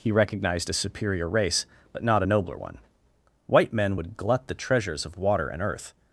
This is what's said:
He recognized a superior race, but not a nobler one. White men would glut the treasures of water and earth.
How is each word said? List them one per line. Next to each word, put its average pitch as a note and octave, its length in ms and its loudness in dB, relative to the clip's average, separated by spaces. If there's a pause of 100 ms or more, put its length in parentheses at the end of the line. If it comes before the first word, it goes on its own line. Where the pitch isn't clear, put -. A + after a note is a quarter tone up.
He A2+ 100 0
recognized G2 560 2
a E2+ 60 -4
superior F#2+ 560 -2
race, G2 380 0 (260)
but - 100 -8
not G#2+ 200 4
a - 20 2
nobler F#2+ 340 2
one. G1+ 220 -12 (720)
White D3+ 260 4
men G2+ 240 0
would F2+ 220 -6
glut A#2 320 -2
the - 80 -4
treasures G2 500 -2
of E2 100 -12
water F#2 320 0
and C#2+ 140 -6
earth. - 320 -6 (180)